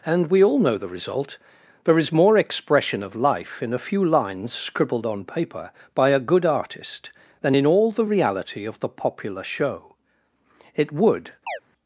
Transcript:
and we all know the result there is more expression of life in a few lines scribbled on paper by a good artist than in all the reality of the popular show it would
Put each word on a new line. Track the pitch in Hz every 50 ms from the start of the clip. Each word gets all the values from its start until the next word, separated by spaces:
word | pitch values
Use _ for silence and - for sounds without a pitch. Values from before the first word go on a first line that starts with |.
| -
and | 160 165 180 175 147
we | 190 190 190
all | 208 - 277
know | 202 131 110
the | 98 101 87
result | 90 90 - - - 131 143 - - - _ _ _ _ _ _ _ _ _
there | 170 160 165
is | 151 -
more | 160 156 175 208 220
expression | 202 175 - - - - - 147 139 - - - 101 101
of | 95 98
life | 110 123 143 120 87 - - - - 127
in | 113 120
a | 131
few | - - 196 202 190
lines | 165 160 147 113 98 98 92 101 120 -
scribbled | - - - _ - 147 123 131 117 110
on | 117 107 101 92
paper | - - 165 170 - - 87 82 90 _ _ - _ _
by | - 135 135
a | 139 139
good | 123 110 170 185 175
artist | 165 147 117 - - - - - - - - - - _ _ - _ _ _
than | - 139 135
in | 139 139
all | 147 170 202 220 226
the | 208 - 226
reality | 208 208 196 147 107 98 95 87 - - 110 101
of | 110 101 _
the | - 127
popular | _ - - 127 - - - 107 95 95 92
show | - - - 151 135 101 82 - - - _ _ _ _ _ _ _ _ _ _ _ _ _ _ - _
it | - 151 147
would | 147 147 214 208 113 87 - - - _ _ - 587 - _ _ _ _ _